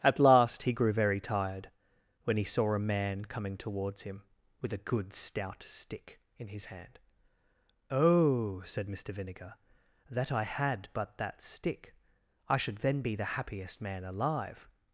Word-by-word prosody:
At 135 - +6
last 130 -4 +9
he 125 - +2
grew 115 -2 +3
very 105 -2 +3
tired, 95 -2 -3 0.5
when 115 - +1
he 105 - +1
saw 105 +1 +2
a 105 - +1
man 100 -1 -1
coming 105 -6 -6
towards 100 0 -5
him 100 0 -10 0.4
with - - -4
a 100 -1 -6
good 100 -5 -2
stout - - -1
stick - - -7 0.2
in 120 - -10
his 105 0 -3
hand. - - -15 0.9
"Oh," 135 - +5
said 100 +3 -4
Mister 100 +1 -6
Vinegar, 95 -2 -10 0.5
"that 125 +4 -2
I 110 -5 +1
had 130 0 -2
but - - -5
that - - -6
stick! - - -4 0.5
I - - +4
should 100 - -1
then 135 +4 +1
be 115 -4 -2
the 105 -1 -3
happiest 95 -1 -5
man 95 -3 -6
alive." 135 +10 -3
105 Hz, 160 wpm, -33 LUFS, 100-125 Hz, 0.9 s, last